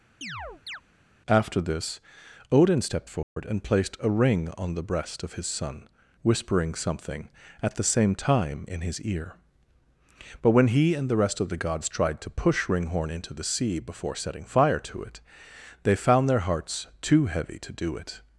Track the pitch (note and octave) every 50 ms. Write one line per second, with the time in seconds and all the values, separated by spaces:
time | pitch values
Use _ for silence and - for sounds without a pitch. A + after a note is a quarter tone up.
0 | _ _ _ _ - - C6+ B5+ G5 C#5 G4+ - _ - - - _ _ _ _
1 | _ _ _ _ _ - G#2+ A2 G#2+ - - G2+ E2+ F2 D#2+ D#2+ - - - -
2 | _ - - - - - - - - _ B2 C3+ E3+ F#3+ F3+ C3 - - - E2+
3 | - - - F2 D#2+ _ _ - - - A2 G2 - - G#2+ G2 F#2+ - - -
4 | - A2 G#2 G#2+ B2 C3+ A2 F2 D#2+ E2 - - F#2 F2+ E2+ E2+ D#2+ - F2+ E2
5 | - - - - - D#2+ - - F2 - - - F2 C#2+ C2 - - - _ _
6 | _ _ _ _ - A2+ A#2 - - - G2 F2+ E2 D#2+ E2 - - F2 D#2+ C#2+
7 | - - C#2 D2+ - - _ - - - - - - - - - G#2 - - B2
8 | A2 G2+ F#2+ - - - C#3 A#2+ F2+ D2 C#2+ - - - F#2 E2 E2+ F2 D#2+ -
9 | - A2 G2 D#2+ D2+ - - _ _ _ _ _ _ _ _ _ _ _ _ _
10 | _ _ _ _ - - - - - A#2 A2+ B2 B2+ A#2+ A2 C#3 D#3 E3 E3+ C#3+
11 | C#3 B2+ A#2 G#2+ G#2 G2+ - - G2+ F2 F#2 E2 - E2 D#2+ D#2+ - - - -
12 | F2+ D#2+ D#2 - - - - - - E3+ D#3+ - - - F#2+ F2 F2 E2 F2 E2+
13 | D#2+ D#2 D#2+ E2 - - D2 - - - - - B2+ A2+ F2+ D#2 - - - -
14 | - D2+ C2+ - - - C#2 D2 - - - B2+ C#3+ D#3 G#2 C#2+ - - - -
15 | - - - - _ _ - - - - - - - - - _ _ G#2+ G2 -
16 | - - B2 C3 C3+ C3+ C3 A#2 E2+ F#2+ E2+ D#2+ - - - - - - - _
17 | - - D3+ D#3 D3 G2+ D#2 E2 D2+ - - - - - F#2+ - F2 E2+ C#2 A1
18 | - - - - _ _ _